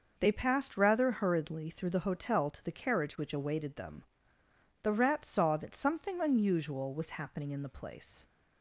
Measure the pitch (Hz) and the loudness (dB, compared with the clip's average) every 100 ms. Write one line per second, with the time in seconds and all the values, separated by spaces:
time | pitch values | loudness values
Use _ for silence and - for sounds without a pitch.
0 | _ _ 202 208 254 269 - - 202 220 | _ _ 2 2 0 0 -2 4 4 6
1 | 254 214 190 170 151 160 156 - 180 180 | 2 2 2 2 0 -6 -8 -4 -2 0
2 | 202 180 - 214 147 - - - - 214 | 0 -2 2 2 2 -4 -10 -6 -2 0
3 | 147 - 147 143 143 156 147 - 95 143 | 0 -4 -4 -2 -2 -2 -4 -8 -10 -12
4 | - _ _ _ _ _ _ _ 214 214 | -18 _ _ _ _ _ _ _ -2 2
5 | 254 302 - - 160 156 156 - 277 320 | 2 2 0 2 2 2 -2 0 0 0
6 | - 359 320 247 202 175 147 135 135 139 | -4 -2 2 4 4 2 0 -4 -4 -4
7 | 165 - 143 - 143 139 135 - 85 - | -6 -6 -8 -6 -6 -4 -6 -8 -12 -10
8 | - - - _ _ _ | -10 -10 -14 _ _ _